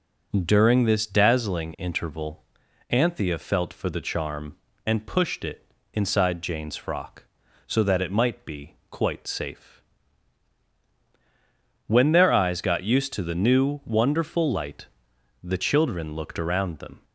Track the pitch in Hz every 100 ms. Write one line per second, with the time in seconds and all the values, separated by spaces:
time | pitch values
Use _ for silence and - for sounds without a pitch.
0 | _ _ _ 101 85 104 110 123 117 107
1 | - 104 104 123 113 87 80 - 90 82
2 | 82 78 78 76 _ _ _ _ _ 123
3 | 170 - 92 82 - 95 87 - 92 82
4 | - 85 78 73 76 - _ _ - 110
5 | 110 180 175 - 78 - _ _ _ -
6 | 101 104 92 87 85 80 78 - - 73
7 | 69 - _ _ _ _ _ 113 98 92
8 | 85 101 123 - - 73 73 _ _ -
9 | 98 76 - - 73 69 - _ _ _
10 | _ _ _ _ _ _ _ _ _ _
11 | _ _ _ _ _ _ _ _ - 113
12 | 143 165 180 117 90 87 98 85 95 131
13 | 135 - 85 85 110 127 139 147 - 107
14 | 127 151 156 170 160 92 73 - - _
15 | _ _ _ _ 90 90 - 147 156 87
16 | 78 78 78 - 82 92 95 78 76 -
17 | _